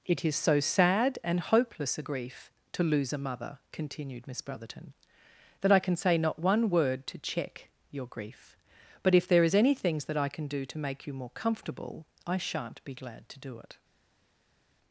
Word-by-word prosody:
It 175 -1 0
is 155 -2 +1
so 150 0 +4
sad 190 - +4
and 175 +1 0
hopeless 225 - +1
a 155 - -6
grief 130 -4 -8 0.2
to 175 - 0
lose 150 -5 +1
a 145 - -2
mother," 130 0 -7
continued 140 -5 -8
Miss 130 -1 -6
Brotherton," 130 -5 -11 0.7
that 195 +1 +5
I 195 - +10
can 180 -1 -1
say 175 -1 +3
not 160 0 0
one 205 +6 +3
word 135 -7 +1
to - - -8
check - - -5 0.2
your 135 -3 -7
grief. 110 -3 -12 0.5
But 185 -1 +5
if 180 - +6
there 175 -2 +6
is 165 +3 +3
any 255 +8 +6
things 160 - -2
that 155 - -4
I 140 -1 +1
can 145 +1 -7
do 140 -1 -4
to 155 - -9
make 140 -1 -6
you 145 - -6
more 130 -2 -9
comfortable, 225 -7 -5 0.2
I 180 +2 0
shan't 180 - -5
be 135 - -9
glad 125 -3 -13
to - - -13
do 130 -4 -11
it. - - -18
150 Hz, 195 wpm, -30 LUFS, 135-180 Hz, 0.7 s, I